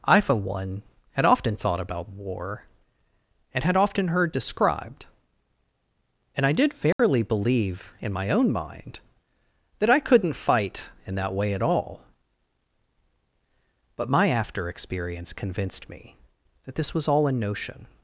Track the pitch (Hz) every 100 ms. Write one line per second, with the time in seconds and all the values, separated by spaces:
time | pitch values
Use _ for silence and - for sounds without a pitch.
0 | - 185 - 113 98 98 95 98 - _
1 | _ - 160 247 117 104 101 87 90 87
2 | 95 98 98 92 90 104 - _ _ _
3 | _ _ _ _ _ 127 175 185 202 -
4 | 185 175 170 - - - 196 78 - -
5 | - _ _ _ _ _ _ _ _ _
6 | _ _ _ - 135 160 302 - 151 190
7 | 226 127 104 107 107 127 98 90 - -
8 | 113 92 98 180 247 101 76 85 - -
9 | _ _ _ _ _ _ _ _ 214 233
10 | - 240 180 139 - 120 101 - - -
11 | - 95 95 98 104 95 117 160 - 101
12 | - _ _ _ _ _ _ _ _ _
13 | _ _ _ _ _ _ _ _ _ -
14 | 120 143 196 120 104 - 87 - - 92
15 | 87 87 87 - 98 92 95 - - -
16 | - _ - _ _ _ - 143 151 165
17 | 151 147 147 131 104 104 - - 120 _